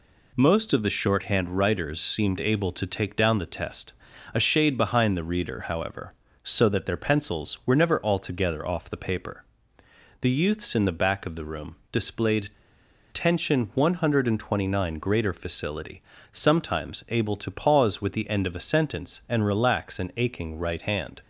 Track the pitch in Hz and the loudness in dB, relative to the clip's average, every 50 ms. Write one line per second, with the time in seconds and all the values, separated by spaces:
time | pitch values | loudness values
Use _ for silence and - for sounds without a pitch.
0 | _ _ _ _ _ _ - - 127 151 190 220 220 - 151 120 107 98 - - | _ _ _ _ _ _ 0 4 6 6 6 4 4 2 2 2 2 0 -2 0
1 | - 101 98 98 - - 104 95 90 87 90 95 98 104 110 92 82 71 80 - | 0 2 2 0 0 0 0 0 0 0 0 2 2 2 2 0 -2 -4 -4 -4
2 | - - - - 107 98 95 - 71 107 110 104 101 90 - - 98 90 - - | -2 -2 0 0 2 0 0 0 0 -2 0 0 0 -4 -2 -4 -4 -4 -2 -4
3 | 107 95 - - 110 113 113 101 85 - - - 85 76 - - - - - _ | -4 -2 0 0 2 2 2 0 -2 -6 -6 -6 -6 -6 -6 -10 -12 -12 -14 _
4 | - - - - - - - 117 - - - 156 156 151 135 113 113 98 117 120 | -20 -20 -20 -20 -20 -4 -2 0 0 2 2 4 2 2 2 2 0 2 4 2
5 | 113 107 98 87 80 82 87 90 85 - 65 - - - 85 82 - - - - | 4 4 2 0 -2 -2 -2 -2 -2 -2 -6 -8 -6 -6 -4 -4 -4 -8 -8 -12
6 | - - - _ _ _ _ _ _ - - - 120 104 101 95 - - 87 82 | -14 -14 -16 _ _ _ _ _ _ -6 2 4 4 4 4 2 -2 -2 -4 -4
7 | - - 147 147 - - 87 78 73 - - - _ - 127 147 170 165 156 - | 0 2 2 2 2 -2 -4 -4 -4 -6 -10 -6 _ 2 4 4 4 2 2 0
8 | - 107 101 95 - - 92 87 95 87 80 73 - 85 90 82 - - - - | 2 0 0 0 -2 -6 -2 0 0 0 0 -2 -4 -4 -4 -4 -4 -8 -10 -8
9 | - - 92 87 - - - - _ _ _ _ _ _ _ - _ _ _ - | -4 -4 -4 -4 -6 -10 -14 -14 _ _ _ _ _ _ _ -20 _ _ _ -20
10 | - - - _ - 127 127 139 170 202 214 214 - - - 117 101 95 85 80 | -20 -20 -12 _ -2 0 2 2 2 2 0 0 -4 -2 0 2 2 2 2 2
11 | 95 95 98 95 - 90 80 80 78 76 78 76 76 - 85 _ _ _ - 113 | 0 0 0 0 -4 -8 -8 -8 -8 -8 -8 -8 -10 -12 -14 _ _ _ -4 -4
12 | - - - - 113 110 110 110 101 - _ _ _ _ _ _ _ _ _ _ | -4 -2 -2 0 2 2 2 0 -2 -6 _ _ _ _ _ _ _ _ _ _
13 | _ _ _ - - 170 175 165 - - 151 127 117 101 - 131 143 170 180 170 | _ _ _ -2 0 2 2 2 2 2 2 2 2 0 2 2 2 2 2 2
14 | 165 151 147 139 127 120 110 104 - - 107 101 98 95 98 101 95 85 80 78 | 0 2 2 2 2 2 0 0 0 -2 0 0 0 0 0 0 0 -2 -4 -4
15 | - 95 104 113 110 98 85 - - 80 - - - 76 76 78 78 - - - | 0 0 0 2 2 0 -4 -4 -8 -6 -6 -4 -4 -6 -6 -6 -8 -10 -14 -16
16 | _ _ - - - _ - - - 151 156 165 - - - 80 76 - - - | _ _ -20 -20 -20 _ -8 2 4 4 4 4 2 0 -2 -2 -2 -4 -8 -10
17 | - - 113 117 110 104 104 98 - 104 - - - 147 151 143 127 107 92 - | -6 -2 -2 -2 0 0 -2 -4 -6 -10 -10 0 2 4 4 6 4 2 0 -2
18 | 101 98 - 110 101 - 107 101 95 90 85 87 - - - 156 160 143 - 82 | -4 -4 -2 -4 -4 -2 0 0 0 -2 -2 -6 -4 0 2 2 2 0 -4 -8
19 | 85 - - - - - 120 113 104 104 101 104 120 123 113 82 - - - - | -8 -8 -12 -12 -6 -2 0 2 2 2 2 2 2 2 2 0 -2 -8 -6 -6
20 | 92 90 - 117 123 120 - - 82 80 80 80 85 85 85 82 - - 104 95 | -6 -4 -2 -2 -2 -2 -2 -6 -8 -8 -6 -4 -4 -2 -4 -2 -2 -2 -2 -2
21 | 71 - - - - | -4 -6 -12 -16 -20